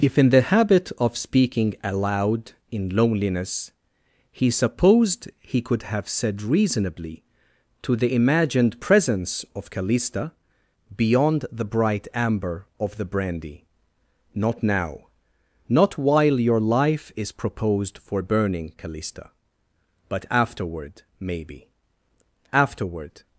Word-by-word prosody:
If 140 0 +2
in 135 -3 +7
the 130 +1 +8
habit 190 - +4
of 120 -1 0
speaking 120 -4 +1
aloud 100 +3 -2 0.2
in 100 -5 -4
loneliness, 100 -3 0 0.6
he 130 - +1
supposed 180 - +3
he 125 - -2
could 120 -2 -2
have 105 -2 -5
said 105 -4 -2
reasonably 105 - -1 0.6
to 125 - 0
the 125 +2 +1
imagined 125 -3 +3
presence 125 - +2
of - - -11
Callista 120 - -2 0.6
beyond 130 +7 +2
the 115 0 -5
bright 110 -1 -1
amber 100 -7 -2
of 105 -1 -4
the 105 -1 -5
brandy: 85 -5 -6 0.7
Not 110 +3 -2
now, 95 -8 -2 0.6
not 190 +13 +4
while 145 -1 +4
your 115 -1 +3
life 140 +8 +1
is 105 -3 -6
proposed 100 -3 -3
for 100 -1 -5
burning, 95 -5 -1
Callista. 80 -1 -11 0.8
But - - -6
afterward, 90 -11 -2 0.2
maybe. 85 -4 -9 0.9
Afterward. 95 - -1
115 Hz, 115 wpm, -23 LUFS, 100-130 Hz, 0.9 s, the